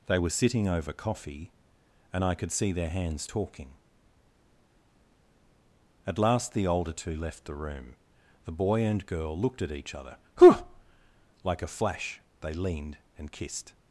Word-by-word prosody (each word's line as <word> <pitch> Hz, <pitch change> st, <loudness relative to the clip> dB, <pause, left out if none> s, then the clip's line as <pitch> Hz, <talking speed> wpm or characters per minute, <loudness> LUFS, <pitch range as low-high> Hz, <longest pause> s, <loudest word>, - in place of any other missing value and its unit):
They 90 Hz, -1 st, +2 dB
were 85 Hz, -1 st, 0 dB
sitting 120 Hz, +3 st, +2 dB
over 80 Hz, -5 st, -3 dB
coffee, 75 Hz, +3 st, -9 dB, 0.6 s
and 95 Hz, 0 st, -2 dB
I 90 Hz, -1 st, +1 dB
could 85 Hz, 0 st, -7 dB
see 105 Hz, -3 st, 0 dB
their 85 Hz, -2 st, -4 dB
hands 85 Hz, -4 st, -5 dB
talking. 65 Hz, +1 st, -8 dB, 2.3 s
At -, -, -6 dB
last 120 Hz, +3 st, +2 dB
the 105 Hz, -4 st, -1 dB
older 85 Hz, -2 st, -1 dB
two 80 Hz, -1 st, -8 dB
left 80 Hz, 0 st, -9 dB
the 75 Hz, -, -10 dB
room. 70 Hz, -5 st, -11 dB, 0.5 s
The -, -, -10 dB
boy 100 Hz, +7 st, +1 dB
and 105 Hz, -3 st, -1 dB
girl 80 Hz, -3 st, -6 dB
looked 130 Hz, +4 st, -2 dB
at -, -, -4 dB
each 70 Hz, -1 st, -10 dB
other.... -, -, -14 dB, 0.2 s
whew -, -, +13 dB, 0.8 s
Like -, -, -3 dB
a -, -, -6 dB
flash -, -, -4 dB, 0.2 s
they 75 Hz, 0 st, -8 dB
leaned 80 Hz, -4 st, -6 dB, 0.2 s
and 75 Hz, 0 st, -14 dB
kissed. -, -, -10 dB
85 Hz, 155 wpm, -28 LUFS, 75-95 Hz, 2.3 s, whew